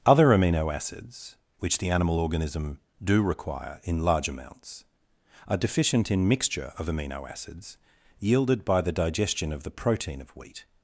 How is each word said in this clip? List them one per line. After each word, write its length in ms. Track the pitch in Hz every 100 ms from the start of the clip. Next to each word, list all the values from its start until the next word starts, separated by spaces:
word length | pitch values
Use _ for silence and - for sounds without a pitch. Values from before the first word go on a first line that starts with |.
Other 260 | - 143 151
amino 440 | 101 90 82 78
acids 640 | 73 - - 123 - - - _ _
which 180 | 87 -
the 140 | 92
animal 280 | 90 85 82
organism 640 | 82 80 78 80 76 73 _ _
do 180 | 92 104
require 600 | 98 78 - 69 67 71
in 180 | - 82
large 280 | 85 80 71
amounts 560 | 65 64 - - - _ _ _ _ _ - -
are 120 | 101
deficient 520 | 117 - 151 123 107
in 160 | 95 92
mixture 460 | 135 - - 67 -
of 80 | 82
amino 440 | 78 71 67 65
acids 460 | - - 78 - - _ _ _ _
yielded 460 | 101 123 127 123
by 160 | 95 92
the 120 | 85
digestion 600 | 82 82 80 101 - 78
of 120 | 73
the 60 | 76
protein 520 | - 120 110 - 67
of 80 | -
wheat. 340 | - - - _ _